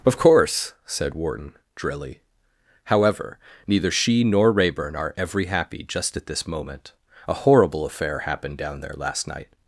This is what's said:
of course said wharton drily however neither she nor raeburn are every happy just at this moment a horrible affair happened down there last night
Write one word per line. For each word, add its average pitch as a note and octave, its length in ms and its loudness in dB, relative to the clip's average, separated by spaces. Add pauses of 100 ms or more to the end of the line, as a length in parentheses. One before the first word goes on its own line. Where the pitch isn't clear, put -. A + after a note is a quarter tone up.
of B2+ 140 2
course - 560 4 (120)
said - 280 -4
wharton D2+ 420 -8 (200)
drily C#2+ 460 -8 (640)
however G#2 520 2 (300)
neither F#2+ 240 2
she A#2+ 320 2
nor A2 280 4
raeburn D#2+ 440 0
are D2+ 200 -6
every F#2+ 300 -2
happy F2 380 -6
just - 340 -6
at - 80 -8
this - 220 -8
moment D2 460 -10 (340)
a D#2+ 60 -4
horrible E2 520 4
affair D2 340 -6
happened D2 380 -8
down D2 220 -8
there D2 160 -12
last C#2+ 320 -8
night C#2+ 220 -12 (180)